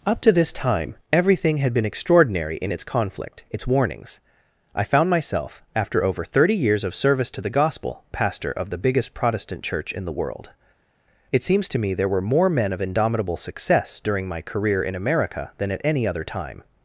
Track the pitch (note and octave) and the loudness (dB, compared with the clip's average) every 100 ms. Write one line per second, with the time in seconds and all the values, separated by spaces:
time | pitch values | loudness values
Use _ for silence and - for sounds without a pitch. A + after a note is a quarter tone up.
0 | - A#3 A#3 F3 D#3+ - C3 F#2 D2 - | -2 4 4 6 2 0 0 0 -2 -8
1 | _ E3 F#3 F#3 D#3+ D3+ C3+ A#2+ G#2+ - | _ 2 4 4 2 2 2 2 0 -4
2 | - E3+ C3+ F#2 D#2 D#2+ F#2+ F2 - B2 | 4 6 6 2 -2 -4 -4 -6 -2 -2
3 | G2+ - - - _ G#2+ - C3+ A2+ A1+ | -2 -4 -12 -12 _ -6 0 2 2 -4
4 | - - _ _ _ _ _ - G#2 C#3 | -14 -18 _ _ _ _ _ -4 2 4
5 | F3 E3+ - F2+ C#2 - _ A2 G#2 A2+ | 4 0 0 -4 -4 -14 _ -4 0 2
6 | F#2+ F2 E2 C3+ E3+ A3 A#2 G#2 G2 - | 0 -2 0 2 4 4 2 2 0 0
7 | C#3 C3+ C#3+ - G2+ C3 D#3 - - - | 2 2 -2 -4 -2 0 0 -2 -8 -8
8 | _ - G#2+ - C#2+ - F#2 F2+ C3 B2+ | _ -2 -2 -2 -6 -4 -6 -2 0 0
9 | - - A#2+ A2+ - E2 - E2+ - - | -2 -2 0 0 -6 -8 -4 -6 -6 -8
10 | F2 D#2 D2 - - _ _ _ _ _ | -6 -4 -4 -6 -16 _ _ _ _ _
11 | _ _ _ B2+ - G3 G3 A#2+ G2+ F#2 | _ _ _ 0 2 0 2 -2 0 0
12 | G2 F#2+ G2 C#3+ F#3 D3 G2+ F#2 F#2+ F#2+ | 2 0 2 2 2 2 0 -2 -2 0
13 | A2 A2+ F#2 E2 - - - D#3+ - - | 2 0 -2 -4 -6 -6 2 2 0 -6
14 | G#2 C#3 F#3 E2 - G#2 G#2 F#2+ F#2 F#2 | -2 -2 -4 -8 -6 -2 2 2 0 -2
15 | G#2+ D#3 G#2+ - C#2 - G2 F#2+ D3 D3+ | -2 0 -2 -4 -10 -6 -4 -2 -2 0
16 | G#2+ E2+ D#2+ G2+ C#2+ G1+ - _ | 0 -2 -6 -8 -8 -12 -20 _